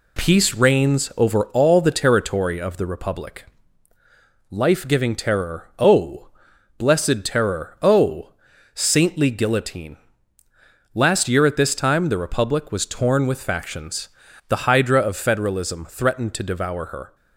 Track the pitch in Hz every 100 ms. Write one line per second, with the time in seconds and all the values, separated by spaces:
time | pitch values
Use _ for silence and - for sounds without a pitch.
0 | _ - - 190 - 104 127 135 139 139
1 | - - 113 104 - 123 151 180 160 -
2 | 135 113 - 98 90 85 90 87 90 87
3 | 98 87 76 - - _ _ _ _ _
4 | _ _ _ _ _ 95 135 185 131 139
5 | 123 110 - 101 85 82 - - 170 180
6 | 80 - - _ _ _ _ _ 123 156
7 | - 113 - 117 110 85 78 _ 180 214
8 | 107 78 - _ _ _ _ - - 151
9 | 170 160 143 110 110 110 - 90 78 71
10 | _ _ _ _ _ _ _ _ _ 107
11 | 143 185 - 127 147 139 139 - 135 156
12 | 175 98 85 - 117 147 - 101 - -
13 | 123 135 131 131 - 85 - 85 78 -
14 | - _ - - _ 117 - 131 127 131
15 | 107 95 - 107 104 95 87 85 80 -
16 | 127 127 113 - 98 92 90 87 80 71
17 | 65 _ _